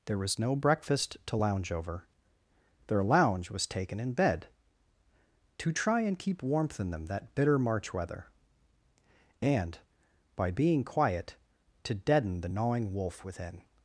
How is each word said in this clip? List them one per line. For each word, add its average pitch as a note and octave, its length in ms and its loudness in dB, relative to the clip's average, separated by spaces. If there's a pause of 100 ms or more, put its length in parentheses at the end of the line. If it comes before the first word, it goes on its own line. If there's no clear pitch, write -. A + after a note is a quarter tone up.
There G#2 120 -2
was G2 220 -2
no B2 160 0
breakfast C#3+ 600 2 (100)
to A#2 100 -2
lounge G2+ 360 2
over; E2+ 340 -6 (800)
their G2+ 160 4
lounge G#2+ 460 4
was - 160 -6
taken F#2+ 340 -6
in B2 140 -4
bed, A#2+ 340 0 (1080)
to E3 160 -2
try A3+ 300 2
and G3 180 0
keep F#3 240 -2
warmth D3 360 0
in F#2 120 -2
them D#2+ 140 -6
that G2 280 -6
bitter C#3+ 240 4
March A2+ 340 0
weather, - 360 -6 (1120)
and, G#2+ 380 0 (560)
by F#2 160 0
being C#3+ 320 2
quiet, A2 500 -2 (480)
to A2+ 140 -4
deaden G2+ 460 2
the F2+ 120 -4
gnawing A2+ 420 -2
wolf F#2+ 300 -6
within. F#2 380 -12 (240)